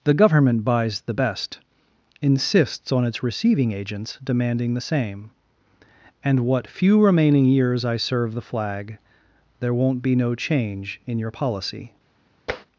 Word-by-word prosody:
The 145 - +4
government 145 - +5
buys 115 -3 0
the - - -6
best, - - -3 0.6
insists 140 - +2
on 125 -2 +2
its 115 -1 -4
receiving 130 - +1
agents 100 +2 -8
demanding 120 -2 -1
the 125 - -3
same, 110 -8 -4 0.9
and 135 -3 +2
what 125 -4 0
few 205 +3 +4
remaining 155 -8 +5
years 125 -2 +3
I 120 -1 -1
serve 120 -1 -2
the 120 - -6
flag, 105 -1 -7 0.6
there 120 0 -1
won't 130 0 0
be 130 -1 +1
no 120 -1 +1
change 105 - -3
in 120 -2 -4
your 110 0 -5
policy." 110 -6 -6
125 Hz, 140 wpm, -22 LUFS, 115-135 Hz, 0.9 s, government